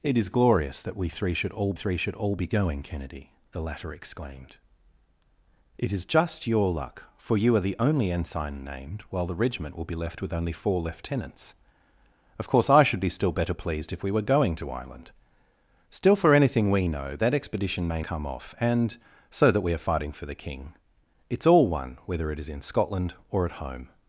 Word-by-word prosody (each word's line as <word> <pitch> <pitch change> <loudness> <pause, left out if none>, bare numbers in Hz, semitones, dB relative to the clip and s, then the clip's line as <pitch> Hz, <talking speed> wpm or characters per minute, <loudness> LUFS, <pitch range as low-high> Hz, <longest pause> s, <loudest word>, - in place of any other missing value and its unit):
"It 140 -5 +1
is 105 -5 +1
glorious 105 - +3
that - - -8
we 90 -3 -3
three 90 0 -3
should - - -1
all 100 -2 -2
three 90 0 -3
should - - -2
all 100 -2 -2
be 90 -2 -4
going, 85 -9 -1
Kennedy!" 70 -4 -12 0.2
the - - -8
latter 80 -2 -8
exclaimed. 65 -2 -10 1.2
"It - - -3
is 95 -3 -2
just 160 -2 +2
your 105 -5 +3
luck, 80 - -7
for 110 - -1
you 120 +4 +4
are - - +3
the 95 0 -2
only 125 - +2
ensign 75 -5 -4
named, 70 +9 -11
while 90 -2 -3
the 90 - -5
regiment 105 - -2
will 80 - -7
be 85 0 -7
left 85 0 -7
with 85 - -6
only 85 0 -3
four 95 +2 -1
lieutenants. 80 -1 -7 0.8
Of - - -5
course, - - +4
I - - +10
should - - +1
be - - +1
still - - +1
better - - -1
pleased 75 -2 -5
if 95 +1 -7
we 100 - -1
were 110 +1 +1
going 135 - +3
to 70 -3 -7
Ireland. 65 0 -12 0.8
Still, 195 +2 +6
for 170 -7 +6
anything 130 -8 +5
we 95 -2 +2
know 70 -3 -5
that 120 +5 +2
expedition 100 -10 -2
may 80 -1 -3
come 80 -2 -6
off, 65 -2 -10
and, 120 -1 +2 0.3
so 145 -5 +6
that 105 0 +1
we 85 -2 0
are 80 -1 -7
fighting 75 -1 -1
for - - -11
the - - -9
king, 70 +4 -12 0.6
it's - - -3
all 170 +1 +9
one 65 -6 -5
whether 80 -4 -4
it 75 - -7
is 75 - -8
in 70 -2 -10
Scotland 90 -3 -1 0.2
or 95 -3 0
at 85 - -5
home." 65 -5 -10
90 Hz, 205 wpm, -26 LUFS, 75-110 Hz, 1.2 s, I